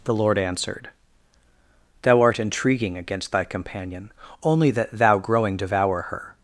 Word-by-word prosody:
The 120 Hz, -, -1 dB
Lord 105 Hz, -1 st, +2 dB
answered: 90 Hz, -2 st, -5 dB, 1.1 s
"Thou 120 Hz, -1 st, +6 dB
art 120 Hz, 0 st, +4 dB
intriguing 110 Hz, -2 st, -1 dB
against 90 Hz, +1 st, -7 dB
thy -, -, +1 dB
companion, 95 Hz, +1 st, -10 dB, 0.3 s
only 160 Hz, -3 st, +3 dB
that 115 Hz, -2 st, -4 dB
thou 105 Hz, -3 st, +6 dB
growing 110 Hz, -1 st, 0 dB
devour 95 Hz, -2 st, -1 dB
her. -, -, -11 dB
105 Hz, 140 wpm, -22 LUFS, 95-120 Hz, 1.1 s, Thou